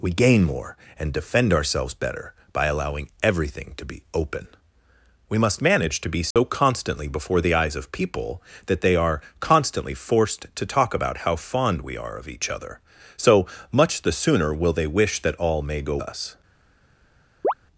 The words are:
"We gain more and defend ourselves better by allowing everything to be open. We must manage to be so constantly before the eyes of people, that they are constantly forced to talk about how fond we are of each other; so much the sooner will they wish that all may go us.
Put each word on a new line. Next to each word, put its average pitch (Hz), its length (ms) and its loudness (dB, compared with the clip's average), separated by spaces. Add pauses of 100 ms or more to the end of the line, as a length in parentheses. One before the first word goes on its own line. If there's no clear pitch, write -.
"We 95 80 -2
gain 113 340 6
more 65 340 -2 (200)
and 78 160 -4
defend 104 400 0
ourselves 73 400 0
better - 400 -8 (180)
by 67 140 0
allowing 73 460 -4 (100)
everything 85 560 -2
to - 80 -14
be 57 160 -14 (120)
open. - 340 -4 (840)
We 104 80 0
must 110 240 2
manage 147 400 2
to - 80 -6
be 85 140 -2
so 117 200 2
constantly 127 640 0
before 78 320 0
the 85 140 2
eyes 80 220 0
of 67 160 -10
people, 60 500 -6 (240)
that 95 160 0
they 90 140 4
are 82 260 0 (180)
constantly 135 540 0
forced - 640 0
to - 100 -4
talk 127 280 0
about - 260 -4
how 85 180 0
fond 117 460 -2
we 67 120 -10
are 57 220 -10
of 60 100 -14
each - 220 -8
other; - 300 -10 (360)
so 104 300 6 (260)
much 151 300 2
the 90 100 0
sooner 85 440 2
will 82 180 2
they 78 140 0
wish 98 340 0
that 80 140 -2
all 80 260 0
may 73 220 -6
go 71 180 -4
us. - 360 -12 (1400)